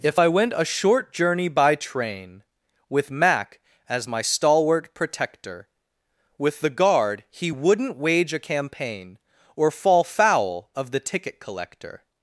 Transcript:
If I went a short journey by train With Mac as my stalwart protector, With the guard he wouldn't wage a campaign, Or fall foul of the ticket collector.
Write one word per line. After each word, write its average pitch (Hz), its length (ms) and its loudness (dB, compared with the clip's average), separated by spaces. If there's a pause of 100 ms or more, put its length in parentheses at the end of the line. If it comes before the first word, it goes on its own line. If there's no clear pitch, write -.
If 151 160 2
I 170 120 6
went 214 260 2
a 165 100 0
short - 480 0
journey 175 360 -2
by 143 260 4
train 98 680 -8 (440)
With 139 220 -2
Mac 143 480 0 (300)
as 120 180 -4
my 113 140 -4
stalwart 156 760 2
protector, - 720 -8 (720)
With 147 220 -2
the 151 100 0
guard 120 600 2
he 170 200 -6
wouldn't 180 480 0
wage 160 380 0
a 156 60 -6
campaign, 117 760 -8 (360)
Or 156 160 2
fall 180 320 4
foul 127 720 0
of 135 160 -8
the 131 80 -4
ticket - 400 -8
collector. - 640 -14 (180)